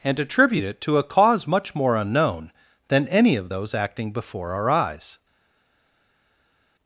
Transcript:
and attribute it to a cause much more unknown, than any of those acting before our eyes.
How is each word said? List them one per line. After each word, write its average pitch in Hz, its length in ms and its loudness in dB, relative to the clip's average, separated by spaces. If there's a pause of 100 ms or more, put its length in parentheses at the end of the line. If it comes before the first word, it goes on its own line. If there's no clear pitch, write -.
and 139 160 -2
attribute 208 440 2
it 98 180 -6
to 151 160 0
a 143 60 2
cause 208 420 4
much 180 300 -2
more 131 200 2
unknown, 104 560 -2 (360)
than 139 200 2
any 202 280 4
of 92 160 -6
those 95 240 -6
acting 107 380 -6
before 95 400 -8
our 104 180 -2
eyes. 113 500 -4 (1700)